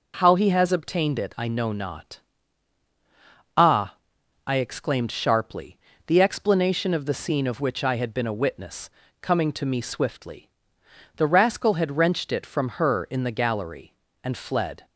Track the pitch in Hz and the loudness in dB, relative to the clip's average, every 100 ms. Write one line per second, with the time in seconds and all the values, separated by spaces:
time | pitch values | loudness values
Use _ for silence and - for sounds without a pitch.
0 | _ - 180 180 208 180 180 180 - 180 | _ 4 4 6 4 4 2 0 -2 -2
1 | 151 120 98 - 117 117 117 104 95 80 | 0 0 -4 -4 -4 -2 -2 -4 -6 -10
2 | - - _ _ _ _ _ _ _ _ | -16 -20 _ _ _ _ _ _ _ _
3 | _ _ - _ _ - 170 117 101 _ | _ _ -20 _ _ 4 6 4 0 _
4 | _ _ _ _ - 135 123 - - 131 | _ _ _ _ -4 -2 -2 -6 -2 -2
5 | 117 - 139 113 - 90 71 - _ _ | -2 -2 2 2 0 -12 -12 -20 _ _
6 | - 170 196 - 208 190 185 180 190 165 | 0 2 2 0 2 2 2 0 0 -2
7 | 139 139 - 147 131 120 139 - 135 120 | -2 -4 -2 0 -2 -2 -4 -2 -2 -2
8 | 123 120 117 107 135 - 92 - - _ | -4 -2 -4 -2 -2 -2 -14 -14 -16 _
9 | _ _ - 175 156 - 139 127 - - | _ _ 0 0 0 -2 -4 -4 -6 -4
10 | 127 - - 76 _ _ _ _ _ - | -4 -4 -16 -16 _ _ _ _ _ -20
11 | - - 151 175 226 - 226 165 151 143 | -20 -4 2 4 4 2 0 2 0 2
12 | 165 175 - 117 - - 131 - 156 107 | 2 0 -4 -6 -4 -4 -4 0 0 0
13 | - 131 123 110 120 107 85 73 - _ | -2 -4 -4 -2 -2 -2 -6 -10 -16 _
14 | _ _ 127 127 - 127 87 73 _ | _ _ -8 -8 -4 -2 -2 -8 _